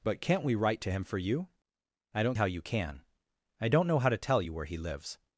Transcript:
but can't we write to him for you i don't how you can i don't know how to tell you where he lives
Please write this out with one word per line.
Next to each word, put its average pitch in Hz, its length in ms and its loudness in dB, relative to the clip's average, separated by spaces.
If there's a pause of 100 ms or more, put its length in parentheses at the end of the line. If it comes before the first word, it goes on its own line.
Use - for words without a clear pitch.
but - 180 0
can't 175 220 2
we 127 120 2
write 107 260 2
to 95 100 -2
him 98 120 -2
for 104 140 -4
you 113 320 -2 (640)
i 107 100 0
don't 123 140 0
how 113 100 2
you 90 160 -2
can 80 440 -4 (540)
i 117 100 -2
don't 160 180 4
know 160 120 4
how 127 100 2
to 113 80 2
tell 123 260 2
you 82 120 -4
where 80 120 -6
he 78 120 -6
lives 80 420 -8 (180)